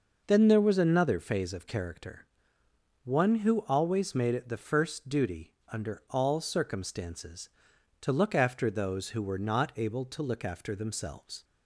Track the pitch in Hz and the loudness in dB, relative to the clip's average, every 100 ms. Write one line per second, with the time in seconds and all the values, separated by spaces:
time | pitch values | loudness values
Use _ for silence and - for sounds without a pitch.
0 | _ _ - 208 220 214 208 190 165 170 | _ _ 2 6 8 8 6 4 4 4
1 | 160 90 - 101 90 92 - 110 87 - | 4 0 0 -2 -2 -8 -6 -6 -6 -10
2 | - - _ _ _ _ _ _ _ _ | -14 -16 _ _ _ _ _ _ _ _
3 | 123 139 196 226 208 226 - 139 170 190 | -2 2 4 4 2 2 2 0 2 0
4 | 185 127 120 123 123 117 - 151 165 - | 0 0 0 0 -4 -10 0 0 0 -6
5 | 131 143 123 85 82 _ _ 110 107 101 | -4 0 0 -2 -12 _ _ -8 -6 -8
6 | _ 131 135 156 - 175 - 98 90 - | _ -2 0 0 -2 -4 -2 -4 -6 -8
7 | 87 82 82 85 - _ _ _ _ _ | -8 -10 -14 -16 -18 _ _ _ _ _
8 | - 135 208 160 123 - 117 101 95 95 | -4 0 2 2 0 0 -2 0 -4 -4
9 | - 113 98 95 107 110 147 - 110 123 | -6 -6 -4 -4 -2 -2 -2 -4 -4 -4
10 | 131 - 143 113 95 85 - 101 110 - | -8 -8 -6 -4 -6 -8 -8 -6 -6 -6
11 | 90 69 _ - _ _ | -10 -12 _ -18 _ _